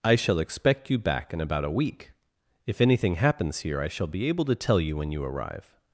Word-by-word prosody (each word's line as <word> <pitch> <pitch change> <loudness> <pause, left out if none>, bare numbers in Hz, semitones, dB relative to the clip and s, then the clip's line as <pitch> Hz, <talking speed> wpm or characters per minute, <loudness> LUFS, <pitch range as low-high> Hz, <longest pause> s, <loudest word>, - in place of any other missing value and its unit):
I 115 +1 +7
shall 115 -8 +2
expect 135 - +1
you 130 - +3
back 75 - -2
in 85 - -6
about 75 -2 -2
a 75 - -2
week. 75 - -3 0.5
If - - -4
anything 120 -7 +5
happens 125 - +1
here 75 -3 -4
I 75 - -2
shall 95 -1 -4
be 95 - -3
able 165 -2 0
to 125 -3 +2
tell 100 - +2
you 75 -1 -2
when 75 0 -4
you 75 -1 -5
arrive. 65 0 -8
85 Hz, 235 wpm, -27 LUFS, 75-125 Hz, 0.5 s, I